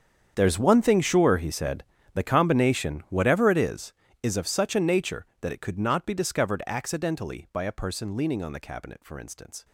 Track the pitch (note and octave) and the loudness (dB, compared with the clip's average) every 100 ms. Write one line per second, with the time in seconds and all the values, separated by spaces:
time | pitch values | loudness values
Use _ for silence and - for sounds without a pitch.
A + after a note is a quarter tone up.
0 | _ _ _ - G2 F2 C#3 A#3 A#3 G3+ | _ _ _ 2 4 4 4 6 6 2
1 | - F3+ D#3+ F2+ D#2+ - C#2+ C#2 - _ | 4 4 4 4 0 -4 -4 -6 -12 _
2 | _ F#2+ - C#3 E3+ C3 B2+ B2+ D#2+ D2+ | _ -6 2 2 4 4 4 2 -4 -6
3 | - F#2 G2+ F3 A#3 E3+ F2 G1+ - _ | -4 0 2 4 4 2 0 -4 -14 _
4 | _ _ A#2 F#2+ F2 - G#3 G#3+ E3+ F#3 | _ _ -4 -2 -2 -2 0 0 2 0
5 | - - - _ F2+ C#2 - F2+ A2 D3+ | -2 -10 -12 _ -8 -6 -8 -4 0 0
6 | - F#3 F3 - G#2+ G2+ - C3 - E3 | -2 -4 -4 -2 -2 -2 -4 -8 -6 -6
7 | E3 D#3+ E2 B1+ - F2+ F#2+ - F#2+ - | -4 -4 -8 -10 -8 -6 -6 -6 -8 -6
8 | G#2+ G#2 D#3 A#2 E2 C#2 - C2 C2 - | -8 -4 -2 -4 -6 -10 -12 -12 -12 -18
9 | - D2 A1+ - - - _ | -16 -14 -14 -18 -18 -20 _